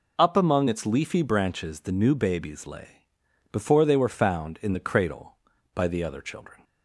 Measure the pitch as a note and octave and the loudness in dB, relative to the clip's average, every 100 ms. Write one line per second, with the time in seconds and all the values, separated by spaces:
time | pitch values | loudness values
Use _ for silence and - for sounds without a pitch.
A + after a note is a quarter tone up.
0 | _ - E3+ G3 F3 C#3+ C#3 A2 A2 A#2+ | _ 2 2 4 4 4 2 -2 -2 -2
1 | D#3+ F#3 C3+ G#2+ F#2+ - E2 D#2 - F#2+ | 0 -2 0 0 0 -4 -10 -8 -4 2
2 | A2+ C#3+ G2+ F2 D2+ D2 C#2+ - - _ | 2 2 0 -2 -6 -14 -14 -16 -18 _
3 | _ _ _ _ _ A2 - D3 D#3 C#3 | _ _ _ _ _ -8 2 4 6 4
4 | B2 - G#2 F2 D#2 D#2+ G#2+ F#2 - A2 | 2 2 0 0 -6 -8 -4 -4 0 0
5 | F2 - - _ _ _ _ - F2+ F2 | 0 -6 -18 _ _ _ _ -4 -2 -2
6 | E2 C2+ - - - - _ _ | -6 -8 -14 -16 -20 -20 _ _